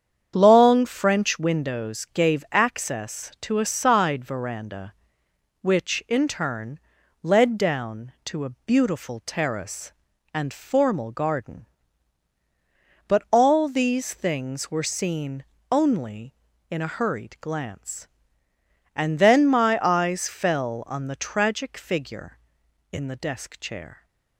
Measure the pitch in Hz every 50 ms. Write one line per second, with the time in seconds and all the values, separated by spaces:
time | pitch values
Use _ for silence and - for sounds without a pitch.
0 | _ _ _ _ _ _ - 190 196 214 226 233 240 240 247 247 247 - - -
1 | - 196 196 202 208 - - - 160 165 165 156 143 135 123 120 113 110 110 -
2 | - _ _ - 170 165 156 143 147 _ - 202 226 247 _ - - - 131 110
3 | 107 110 - - - - - _ - - 220 214 214 - - - - 254 240 214
4 | 185 160 143 131 123 - 139 127 123 123 120 110 107 107 98 98 95 98 _ _
5 | _ _ _ _ _ _ _ _ _ _ _ _ - 185 190 175 _ - - -
6 | - _ 233 262 294 294 - - 170 139 123 110 110 117 143 - _ _ _ _
7 | _ _ _ _ - 160 196 214 247 240 226 208 202 175 147 131 120 113 110 107
8 | 117 127 - _ _ - - 156 143 131 123 _ _ - 233 269 262 208 170 -
9 | - - 120 113 _ - - 175 156 139 113 104 90 - - - - - _ _
10 | _ _ _ _ _ _ - 156 147 139 - - - - - 269 285 262 214 147
11 | 113 113 117 - 151 156 156 135 - - - - 113 _ _ _ _ _ _ _
12 | _ _ _ _ _ _ _ _ _ _ _ _ _ _ _ _ _ _ _ _
13 | _ _ 196 208 - _ - 233 254 269 302 311 311 294 254 262 254 247 247 254
14 | 247 - - _ - 180 156 135 131 131 135 135 - - 160 160 156 - - -
15 | 202 180 165 156 147 139 135 135 - _ _ _ _ _ 254 285 311 294 247 165
16 | 123 110 104 107 117 131 _ _ _ _ _ _ _ _ 165 165 160 160 - -
17 | 233 214 151 104 113 113 - _ - 156 156 156 139 110 98 - _ - - -
18 | - _ _ _ _ _ _ _ _ _ _ _ _ _ _ _ _ _ _ -
19 | 156 156 156 151 190 214 240 285 294 285 269 240 226 226 226 - - 175 180 175
20 | 175 175 180 175 - - - - - 180 160 143 131 120 117 117 120 - 135 139
21 | 135 135 139 _ - - - 214 208 220 220 - 269 - - - - - 185 156
22 | 131 - 110 - - - _ _ _ _ _ _ _ _ _ _ _ _ - -
23 | 143 131 131 127 - 156 131 - - - - _ - - 117 92 82 - - _
24 | _ _ _ _ _ _ _